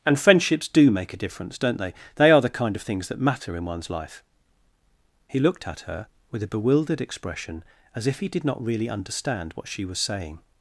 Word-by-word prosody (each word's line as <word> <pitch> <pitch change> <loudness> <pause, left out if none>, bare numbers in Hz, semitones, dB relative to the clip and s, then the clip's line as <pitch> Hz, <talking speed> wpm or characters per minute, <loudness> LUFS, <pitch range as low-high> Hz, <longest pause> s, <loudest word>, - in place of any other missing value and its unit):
And 145 -2 +4
friendships 175 -2 +6
do 150 -3 +8
make 95 -3 -2
a - - -11
difference, - - -9
don't - - 0
they? - - -6 0.2
They 150 +1 +8
are 155 -2 +10
the 125 -2 -1
kind 115 -5 -3
of - - -9
things 95 -5 -5
that - - -8
matter 130 -10 -1
in 85 - -7
one's 85 -1 -8
life?" 80 -2 -9 1.0
He 135 - -3
looked 165 - +1
at 85 - -9
her - - -10 0.2
with 115 -2 -6
a - - -4
bewildered 140 +8 +1
expression 80 -8 -9 0.3
as 115 - -6
if 135 0 -1
he 195 - -4
did 180 -4 -5
not 130 -3 -2
really 115 0 -2
understand 95 -5 -5
what - - -13
she 100 - -6
was 95 0 -6
saying. 85 -6 -4
115 Hz, 215 wpm, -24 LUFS, 90-145 Hz, 1.0 s, are